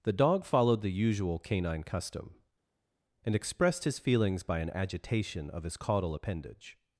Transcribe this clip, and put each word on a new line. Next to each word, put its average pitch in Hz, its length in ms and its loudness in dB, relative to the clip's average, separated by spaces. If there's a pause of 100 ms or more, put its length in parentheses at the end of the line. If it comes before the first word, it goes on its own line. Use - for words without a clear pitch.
The 107 100 2
dog 156 320 4
followed 120 360 4
the 101 100 0
usual 98 460 2
canine 82 460 -2
custom, - 580 -8 (840)
and 107 120 0
expressed - 480 0
his 147 160 -2
feelings 107 440 2
by 82 180 -2
an 80 100 -2
agitation 92 800 -4
of 82 120 -8
his 82 140 -8
caudal 90 380 0
appendage. - 680 -8 (220)